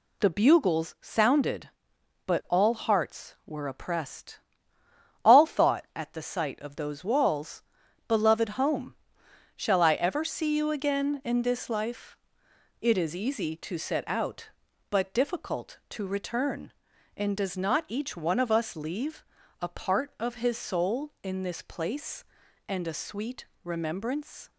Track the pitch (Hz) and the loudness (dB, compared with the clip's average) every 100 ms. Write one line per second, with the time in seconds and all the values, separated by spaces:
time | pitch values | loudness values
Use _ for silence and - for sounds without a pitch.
0 | _ _ 202 165 233 330 214 160 165 - | _ _ 0 4 6 6 6 0 -2 -10
1 | - - 220 294 170 98 - _ _ _ | -6 2 4 4 2 -4 -10 _ _ _
2 | _ _ - 160 _ 180 214 233 - 196 | _ _ -2 -2 _ 2 2 0 2 2
3 | 139 - - _ - 151 143 131 - 170 | 0 -8 -20 _ -12 -6 -6 -8 -4 -4
4 | 143 - - - _ _ _ _ _ _ | -4 -14 -18 -20 _ _ _ _ _ _
5 | _ _ - 262 311 - 156 117 - - | _ _ 8 10 8 4 4 2 -6 -10
6 | - - - 196 151 - 143 139 151 147 | -8 -10 -8 -4 -4 -4 -12 -6 -6 -6
7 | 185 269 240 147 156 - _ _ _ _ | -2 2 2 0 -6 -16 _ _ _ _
8 | _ 220 220 220 220 226 277 277 - - | _ 2 4 4 2 0 0 0 -4 -16
9 | _ _ _ - _ - - 185 165 156 | _ _ _ -20 _ -8 0 4 6 4
10 | 175 277 320 - 311 302 302 302 285 277 | 2 0 -4 -4 -2 0 0 0 -2 0
11 | 277 285 240 240 240 247 - 214 220 240 | -2 -2 -2 0 0 -2 -2 -4 -4 -8
12 | - - _ _ _ _ _ _ 233 190 | -16 -20 _ _ _ _ _ _ 2 2
13 | 160 175 220 277 160 156 - 170 - 156 | 0 -2 -4 -2 -4 -4 -6 -6 -2 -4
14 | - 196 156 - - _ _ _ _ 196 | -2 -4 -4 -6 -18 _ _ _ _ 0
15 | 185 - 285 339 - 135 - - _ - | 0 0 0 -2 -4 -6 -6 -20 _ -8
16 | 196 196 - 240 277 135 - _ _ _ | -4 -4 -4 -2 -2 -4 -10 _ _ _
17 | _ - 202 196 190 185 190 269 - 247 | _ -4 -2 0 -2 -2 0 -2 -2 -6
18 | 277 - 156 202 240 220 233 160 151 190 | -6 -4 -2 0 2 2 0 -8 -6 -4
19 | 294 - _ _ _ _ 175 - - 196 | -6 -8 _ _ _ _ -10 -6 0 0
20 | 285 - 240 240 240 226 - 175 180 247 | 0 -6 -6 -2 -2 -2 -4 0 0 -2
21 | 294 _ 190 190 185 170 - - 170 285 | -6 _ -6 -4 -4 -6 -12 -6 -4 -4
22 | - - - _ _ _ - 190 165 156 | -10 -14 -18 _ _ _ -6 -4 -4 -6
23 | - 202 220 254 - _ 175 170 160 180 | -8 -6 -6 -8 -16 _ -6 -4 -2 -4
24 | 226 294 285 - - | -4 -4 -6 -18 -20